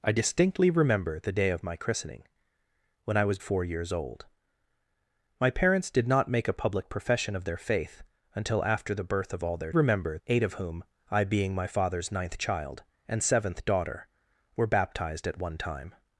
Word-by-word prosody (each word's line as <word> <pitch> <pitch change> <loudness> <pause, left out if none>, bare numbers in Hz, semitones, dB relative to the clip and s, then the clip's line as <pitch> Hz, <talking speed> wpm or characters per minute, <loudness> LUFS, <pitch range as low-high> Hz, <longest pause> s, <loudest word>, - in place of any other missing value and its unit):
I 110 - +4
distinctly 180 - +4
remember 105 - +3
the 100 - -3
day 95 -1 +3
of 85 -2 -3
my 85 - -5
christening, 60 -5 -4 0.8
when 110 0 +1
I 105 - +5
was 100 -1 +1
four 95 -2 -1
years 85 0 -4
old. - - -6 1.1
My 130 0 +5
parents 185 +6 +3
did 125 -2 +2
not 130 -1 +4
make 115 -2 +1
a - - +1
public 100 -3 -2
profession 105 0 0
of 90 -1 -6
their 85 - -4
faith - - -3 0.3
until 110 +1 -1
after 110 -1 0
the 105 - -4
birth 95 +1 -3
of 90 - -6
all 85 0 -2
their 80 -1 -7
remember, 95 - +3
eight 120 0 +4
of 100 -5 +1
whom 85 -1 -7 0.3
I 105 0 +4
being 100 -1 0
my 90 -1 -2
father's 90 -4 -1
ninth 90 -3 -5
child - - -4 0.2
and 110 -1 -2
seventh 100 -7 +2
daughter 95 -5 -1 0.5
were - - +2
baptized 80 +2 -1
at - - -5
one 85 -3 -6
time. - - -7
100 Hz, 185 wpm, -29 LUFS, 90-110 Hz, 1.1 s, I